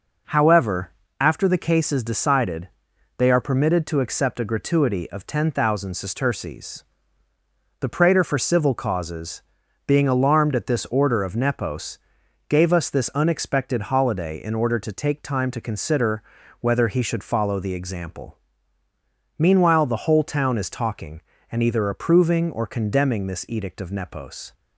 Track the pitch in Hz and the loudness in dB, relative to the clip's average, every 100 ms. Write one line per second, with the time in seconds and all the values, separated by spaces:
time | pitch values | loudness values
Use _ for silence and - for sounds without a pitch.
0 | _ _ - 151 151 170 117 90 90 _ | _ _ -2 2 6 6 4 -2 -6 _
1 | _ _ 143 - 190 180 - 165 156 139 | _ _ 0 2 0 0 2 0 2 -2
2 | 113 110 147 139 104 82 87 _ _ _ | -2 -2 0 0 0 -4 -8 _ _ _
3 | _ - 127 127 - 135 151 170 156 147 | _ 0 2 2 2 0 2 2 0 -2
4 | 127 - 131 - 107 110 - 170 135 95 | -2 -2 -2 -2 -4 -4 0 0 2 0
5 | 85 95 - 151 156 - 113 107 98 87 | -4 -10 -6 -2 -2 0 0 0 -4 -8
6 | 98 - 131 113 87 58 - - _ _ | -8 -2 -2 -2 -8 -12 -16 -18 _ _
7 | _ _ _ _ _ _ _ _ 123 - | _ _ _ _ _ _ _ _ -8 2
8 | 175 190 - 139 - 170 147 123 117 92 | 4 4 2 -2 2 2 2 0 -2 -4
9 | 85 82 82 - _ _ _ _ - 143 | -4 -8 -10 -14 _ _ _ _ 0 2
10 | 139 127 139 156 151 131 - 120 - 127 | 4 2 4 4 4 0 0 -4 0 0
11 | 143 113 95 107 135 - 87 76 - - | 2 2 0 -2 -2 -2 -6 -6 -10 -16
12 | _ _ _ _ _ 151 165 175 - 143 | _ _ _ _ _ 2 4 2 2 -2
13 | - 139 160 165 - 139 - 120 104 131 | -2 0 0 -2 -2 -2 0 -4 0 0
14 | 131 95 80 78 107 110 117 117 107 - | 0 -2 -4 -6 -6 -2 -2 -2 -4 -4
15 | 147 143 - 139 131 123 - 107 - 147 | -4 -4 -4 -2 -2 -4 -6 -6 -2 0
16 | 117 107 _ - - _ 120 120 117 127 | 2 0 _ -20 -20 _ 0 2 2 0
17 | 120 110 - 113 104 101 95 90 90 90 | -2 -4 -2 -2 0 -2 -4 -6 -6 -8
18 | 85 - 62 _ _ _ _ _ _ _ | -10 -12 -16 _ _ _ _ _ _ _
19 | _ _ _ - 165 190 175 160 143 117 | _ _ _ 0 4 6 6 4 2 -2
20 | - 156 151 151 135 117 95 - 117 - | 2 2 2 -2 0 0 -4 -4 -4 -4
21 | 78 78 _ _ _ 117 120 110 101 98 | -12 -14 _ _ _ 0 0 2 0 -2
22 | - 175 165 170 170 - 113 120 107 139 | 4 4 6 2 -2 -4 -6 -2 0 2
23 | 139 110 95 92 - 113 95 - 90 98 | 0 0 -2 -6 -6 -6 -6 -8 -6 -6
24 | 90 78 65 - - _ _ | -6 -10 -12 -16 -18 _ _